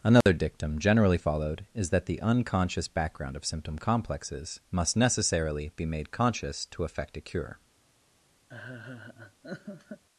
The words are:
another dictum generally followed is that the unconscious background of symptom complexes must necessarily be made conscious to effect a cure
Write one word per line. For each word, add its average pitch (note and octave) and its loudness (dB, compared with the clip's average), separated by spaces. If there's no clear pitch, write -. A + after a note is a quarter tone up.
another A#2 8
dictum D2+ -2
generally G2 4
followed D#2 -2
is G2 -4
that F#2 2
the - -4
unconscious G2 0
background D2+ -4
of C#2+ -10
symptom D#2 -6
complexes D#2+ -4
must F2 0
necessarily D#2+ 2
be E2 -4
made D#2+ -4
conscious A2+ -2
to - -6
effect - -6
a D2+ -10
cure - -8